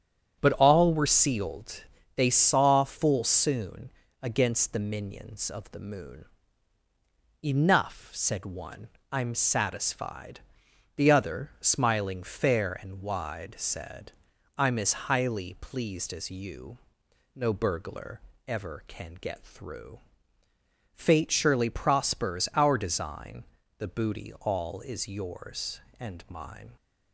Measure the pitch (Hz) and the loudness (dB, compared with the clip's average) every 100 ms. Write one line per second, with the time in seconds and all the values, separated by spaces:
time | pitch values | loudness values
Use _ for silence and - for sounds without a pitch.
0 | _ _ _ _ 143 - 135 160 175 156 | _ _ _ _ 4 8 8 10 6 4
1 | 147 - 147 117 90 73 - - - - | 4 4 4 0 -2 -6 -14 -16 -18 -20
2 | _ - 127 - - 135 139 139 135 - | _ 0 2 4 4 6 8 6 4 2
3 | 156 135 110 - 151 131 92 - 123 _ | 4 4 4 2 2 0 -4 -8 -14 _
4 | _ _ 131 110 123 117 - 110 104 107 | _ _ -2 2 4 2 -2 -2 -2 -4
5 | 101 101 104 107 - - - 98 101 98 | -6 -10 -12 -10 -8 -8 -12 -12 -10 -10
6 | 73 65 - _ _ _ _ _ _ _ | -12 -16 -20 _ _ _ _ _ _ _
7 | _ _ _ _ 151 139 165 175 - - | _ _ _ _ -2 2 6 4 2 -10
8 | - - - 101 101 92 80 - 110 _ | -14 -6 -4 -4 -6 -8 -10 -12 -18 _
9 | _ 135 120 117 - 127 101 - - - | _ -4 -2 -2 0 0 -2 -2 -6 -6
10 | - - 123 - - _ _ _ _ - | -10 -10 -16 -18 -20 _ _ _ _ 4
11 | 147 143 87 82 147 - - - 120 110 | 6 6 4 -8 -10 -4 -2 2 2 2
12 | 98 92 95 - 147 117 98 92 95 95 | -2 -6 -10 0 2 2 0 -6 -10 -10
13 | 98 98 78 82 87 - - - - - | -6 -4 -6 -8 -12 -8 -6 -6 -8 -14
14 | - _ _ _ _ - 135 120 101 - | -16 _ _ _ _ 0 0 2 0 -2
15 | - 131 127 110 90 98 - 131 113 90 | 0 0 2 -2 -6 -12 -8 -6 -6 -6
16 | - 85 - 95 98 67 65 120 _ _ | -8 -8 -10 -8 -10 -10 -12 -16 _ _
17 | _ _ _ 139 120 98 107 85 98 101 | _ _ _ -4 -2 0 -2 -2 -6 -10
18 | - 107 - _ - 113 95 73 - - | -12 -14 -18 _ -8 -6 -6 -12 -14 -14
19 | 87 82 - - - - - 64 57 90 | -14 -10 -10 -10 -16 -14 -12 -12 -12 -18
20 | _ _ _ _ _ _ _ _ _ - | _ _ _ _ _ _ _ _ _ -4
21 | - 156 160 - 151 131 117 - - 139 | 4 4 4 2 4 4 0 0 2 2
22 | - - 107 87 - - 147 131 95 - | 0 -2 -4 -2 -2 2 4 2 0 -4
23 | 78 71 - 120 - _ _ _ 104 - | -4 -8 -14 -16 -18 _ _ _ -8 -2
24 | 110 101 101 - 113 92 85 90 139 104 | -2 -2 -8 -6 -4 -2 -4 -8 -8 -8
25 | - 101 92 - - - - - - - | -6 -6 -8 -8 -12 -10 -10 -12 -20 -12
26 | 117 87 - 87 - 107 110 120 _ _ | -12 -12 -12 -12 -12 -14 -18 -20 _ _
27 | _ | _